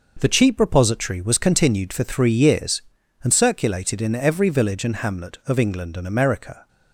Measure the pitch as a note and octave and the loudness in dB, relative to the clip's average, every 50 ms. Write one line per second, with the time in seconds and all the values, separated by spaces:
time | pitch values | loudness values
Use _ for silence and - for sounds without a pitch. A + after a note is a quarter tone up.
0 | _ _ _ - - - - - B3+ C4 A3+ - A3+ - - C#3+ B2 G#2+ A2+ - | _ _ _ -2 -2 0 4 4 4 4 4 2 -2 2 4 4 4 4 0 -4
1 | - - F#2 F2+ F2 G#2+ A#2+ - - F#3 E3+ - E3+ C#3 G#2+ F#2+ F#2+ F2+ - - | -6 -8 -8 -6 -2 -2 -2 2 2 2 2 4 4 2 2 0 -2 -4 -4 -6
2 | B2 - - - B2+ A#2+ A2+ A#2 C#3 D3+ A2+ - - - - - - - _ _ | -6 -4 0 0 2 2 4 4 4 4 4 2 -2 -6 -6 -6 -8 -16 _ _
3 | _ _ _ _ - B2 - - A#3+ B3 A3+ - - A#2 F#2 F2+ F#2+ - - G2+ | _ _ _ _ -2 0 2 4 2 2 2 0 -2 -2 -2 -4 -6 -6 -6 -4
4 | A2+ A2 A2+ A#2+ C3+ D3 D#3 F3 G3+ G3 D3 C3+ A2+ G#2 G2 F#2+ - A#2+ A2 - | -2 -4 -2 0 0 -2 0 2 0 0 2 2 0 0 -2 -4 -4 -4 -4 -2
5 | - A2 G2 F2+ F2 F2+ - - _ - C3 B2 A#2+ G#2 F#2 F#2 F2 E2+ E2 F#2 | -4 -4 -4 -6 -10 -12 -16 -10 _ -2 0 0 0 0 -2 -4 -8 -8 -8 -8
6 | F2+ F2+ G2+ A#2+ C3+ C#3 A2 - - - - - - _ _ _ _ _ | -8 -4 -2 0 0 0 0 -4 -8 -18 -18 -18 -20 _ _ _ _ _